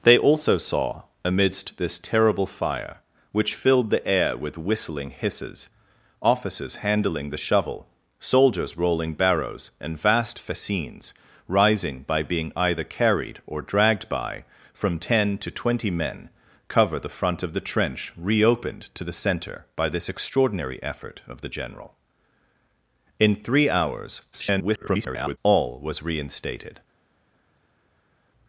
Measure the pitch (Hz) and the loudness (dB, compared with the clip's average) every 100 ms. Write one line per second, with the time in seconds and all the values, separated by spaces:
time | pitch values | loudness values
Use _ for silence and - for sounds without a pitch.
0 | 117 120 139 151 - 92 - 76 64 - | 8 8 8 4 2 2 2 -2 -2 -6
1 | - _ 90 92 98 - - - 87 - | -16 _ -2 2 2 0 -6 -4 -4 -4
2 | - 113 110 95 92 - 80 65 50 - | 0 4 4 2 -2 -2 -4 -4 -8 -14
3 | _ _ _ 107 107 - 131 131 113 110 | _ _ _ -2 0 2 4 4 4 0
4 | - 95 78 62 73 82 85 107 - 73 | 2 2 2 0 -6 -4 -2 0 -2 -6
5 | 69 - 104 - 60 - - _ _ _ | -8 -4 -4 -4 -6 -8 -8 _ _ _
6 | _ _ 113 127 95 - 67 - 101 107 | _ _ 2 2 -2 -6 -6 -4 0 2
7 | 101 78 71 69 - 104 80 53 - _ | 2 -2 -4 -6 2 2 2 -10 -14 _
8 | _ _ - 127 135 92 71 80 87 82 | _ _ 2 6 6 4 -6 0 0 2
9 | 80 78 92 85 60 53 - _ 78 80 | -2 2 2 2 -2 -8 -14 _ -8 0
10 | 104 117 110 - - 87 - 98 69 50 | 2 2 0 -10 -6 -4 -2 -2 -4 -12
11 | - - _ - - 95 107 107 82 65 | -18 -18 _ -20 0 4 4 4 -2 -6
12 | 71 78 76 85 80 - 90 82 78 - | -4 -2 0 -2 -2 -2 0 0 -6 0
13 | 117 92 57 - - 76 71 101 110 107 | 2 2 -2 -12 -8 -8 -2 2 2 2
14 | - 67 55 52 - _ - - 98 85 | -4 -6 -6 -10 -16 _ -20 -2 -2 -2
15 | - 113 104 98 - - 120 120 107 85 | 0 2 2 -2 -6 -4 -2 -2 -2 -2
16 | 76 50 - _ _ _ _ 120 104 76 | -4 -6 -18 _ _ _ _ 2 4 0
17 | - - 92 87 87 90 - 113 85 64 | -6 -4 -2 -2 -4 -4 -2 0 0 -2
18 | - - 87 110 110 117 69 55 - - | -12 -6 0 4 6 4 -2 -8 -16 -8
19 | 85 - 104 87 - 50 - - 80 85 | -4 -2 0 -2 -4 -12 -12 -2 -2 0
20 | - - - 135 131 98 67 65 71 - | -4 -4 -2 2 2 0 -6 -6 -8 -8
21 | 60 - - 64 69 76 62 50 - _ | -14 -16 -18 -12 -10 -8 -10 -12 -18 _
22 | _ _ _ _ _ _ _ _ _ _ | _ _ _ _ _ _ _ _ _ _
23 | _ _ 107 104 - 139 143 87 78 58 | _ _ 4 4 0 0 2 2 0 -4
24 | 52 - _ - - 98 92 107 - 98 | -10 -14 _ -8 -2 0 0 -2 0 -2
25 | - 65 69 69 104 95 64 62 73 76 | -2 -6 -6 -2 2 4 2 -6 -6 -6
26 | 80 78 71 - 73 60 - - _ _ | -4 -4 -4 -6 -8 -8 -12 -18 _ _
27 | _ _ _ _ _ _ _ _ _ _ | _ _ _ _ _ _ _ _ _ _
28 | _ _ _ _ | _ _ _ _